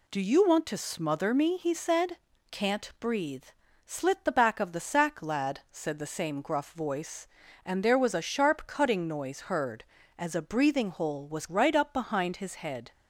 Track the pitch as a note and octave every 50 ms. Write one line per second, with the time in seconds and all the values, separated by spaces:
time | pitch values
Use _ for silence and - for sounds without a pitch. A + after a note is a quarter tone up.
0 | _ _ - G3+ F#3+ F#3+ B3 F4 G#4 F4+ D#4+ E4 D#4+ - A3 F3 - - - -
1 | D#3+ D3+ D#3 - F#3 G#3 B3 C#4 D4+ E4 F4+ F4+ - E4+ E4 - - - E4 E4+
2 | F4+ F4+ E4+ _ _ _ _ _ _ _ - - G#3 F#3+ G3+ G#3+ - - - _
3 | - A#3 A#3 G#3 E3+ C#3+ C#3 C3 - - _ _ _ _ _ _ _ - - -
4 | - F4+ F#4+ - _ D#4 - C4+ A#3 A3+ G#3+ - G#3 F3+ E3+ E3+ - - - C#4+
5 | D4 D4 - - E3 D#3 D#3 C#3+ C3+ C3+ C#3+ - _ _ - - - D#3+ D3+ D3+
6 | D3 - - - F3 D#3 C#3+ C#3 C#3 - D#3 C#3+ C#3+ - - E3 D#3+ D3 C3+ C#3+
7 | D#3+ - - - - _ _ _ - - - - _ - F#3 F#3+ F#3+ A3+ B3 C4+
8 | B3+ A#3 - E3 E3 - - - C#4 D4 D#4 - - - - - D4 B3 A3 F3+
9 | E3+ D#3+ D#3 D3 C#3 C3 C3+ - - - G3 D#3+ C#3 B2 A2 A2+ - _ _ _
10 | - _ _ - F3 E3+ D#3 E3+ D#3 _ G#3 A#3+ C#4+ D4+ D4 C#4 A3+ F#3+ - -
11 | E3+ D3+ D3 C#3 C#3+ D3 D#3 D#3 - - E3 G3 A#3+ D#4+ D4+ G3+ G3 - _ G3
12 | A3 - A3+ G3 F3+ F3+ F#3 - G3 F3+ - - - D#3 C3+ A#2+ A#2 - _ _
13 | _